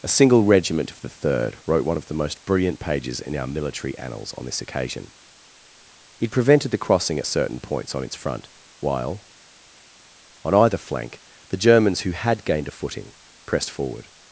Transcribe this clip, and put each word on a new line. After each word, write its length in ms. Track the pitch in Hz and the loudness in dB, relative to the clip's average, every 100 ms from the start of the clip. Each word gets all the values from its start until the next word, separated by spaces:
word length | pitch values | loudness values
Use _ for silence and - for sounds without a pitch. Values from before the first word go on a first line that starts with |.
A 40 | - | -2
single 360 | - 135 123 | 6 8 8
regiment 460 | 101 98 85 80 - | 6 4 4 -4 -4
of 120 | - | -8
the 80 | - | -14
Third 480 | - 78 64 57 50 - | -4 -2 0 -2 -6 -2
wrote 180 | 80 | 0
one 120 | 67 80 | 0 -4
of 100 | - | -4
the 80 | |
most 280 | 78 73 - | -4 -4 -6
brilliant 360 | - 95 92 64 | -2 0 0 -2
pages 400 | - 73 64 60 | -4 -4 -4 -8
in 160 | - | -6
our 100 | 73 | -6
military 500 | 65 76 73 - 67 - | -4 -4 -6 -6 -8 -8
annals 340 | 62 53 52 | -10 -10 -12
on 100 | - | -10
this 160 | 62 - | -8 -8
occasion. 500 | - 65 64 - 50 - - - - - - - - - - - | -6 -6 -6 -8 -14 -20 -20 -20 -20 -20 -20 -20 -20 -20 -20 -6
It 120 | 113 | -2
prevented 400 | 131 120 147 120 | 2 6 6 4
the 80 | 104 | -4
crossing 400 | - 92 - 76 | 2 2 2 -4
at 80 | |
certain 340 | - - 65 62 | -2 -2 -2 -4
points 360 | - 67 - | -6 -6 -6
on 100 | 69 | -8
its 100 | 62 | -8
front 320 | - - 57 - - - - | -8 -8 -8 -12 -20 -20 -8
while, 460 | 71 65 62 98 - - - - - - - - - - - - | -4 -2 -4 -8 -14 -20 -20 -20 -20 -20 -20 -20 -20 -20 -20 -8
on 100 | 78 | 2
either 240 | 98 113 104 | 6 6 2
flank, 420 | - 65 58 - - - - | -4 -6 -6 -14 -20 -20 -8
the 80 | 92 | 2
Germans, 440 | 113 117 104 87 | 6 8 6 2
who 100 | 95 | -4
had 320 | 85 117 113 | -2 -2 -2
gained 240 | - 78 73 | 0 -2 -2
a 40 | |
footing, 420 | - 69 - 50 - - - | -8 -8 -8 -14 -20 -20 -20
pressed 260 | - 73 - | -6 -4 -4
forward. 380 | - 67 57 - - - | -6 -6 -6 -16 -20 -20